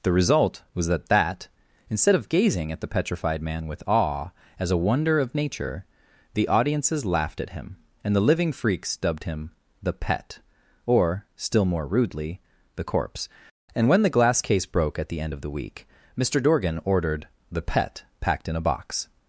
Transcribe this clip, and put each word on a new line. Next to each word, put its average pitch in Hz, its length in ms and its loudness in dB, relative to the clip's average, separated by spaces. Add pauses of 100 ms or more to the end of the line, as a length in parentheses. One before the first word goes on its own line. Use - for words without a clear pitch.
The 95 80 2
result 92 520 4 (100)
was 85 140 -2
that 85 220 -2
that, 92 380 0 (420)
instead 190 260 2
of 131 160 -2
gazing 120 420 0
at 78 80 -8
the 87 80 -6
Petrified 82 540 -2
Man 80 260 -4
with 76 200 -10
awe 78 420 0 (300)
as 90 100 -2
a 90 80 2
wonder 147 420 2
of 127 140 -2
nature, 101 520 -6 (500)
the 104 120 2
audiences 143 580 0
laughed 80 340 0
at 67 120 -6
him, 85 260 -10 (260)
and 104 120 2
the 101 120 4
living 165 240 4
freaks - 440 -2
dubbed 82 280 -2
him 78 260 -6 (320)
"the 92 120 -2
Pet," - 460 -4 (460)
or, 98 400 2 (100)
still 104 300 0
more 85 220 0
rudely, 85 520 -2 (360)
"the 82 80 -6
Corpse," - 440 -4 (460)
and 120 160 2
when 208 140 4
the 160 100 0
glass 120 260 4
case - 280 0
broke 78 320 0
at 80 100 -6
the 82 100 -4
end 78 140 -4
of 73 80 -8
the 71 100 -8
week, 71 380 -10 (300)
Mister 131 240 0
Dorgan 110 400 2
ordered 80 480 0 (200)
the 85 120 -4
Pet - 420 -4 (160)
packed - 300 -2
in 80 80 -2
a 82 40 -2
box. - 460 -4 (220)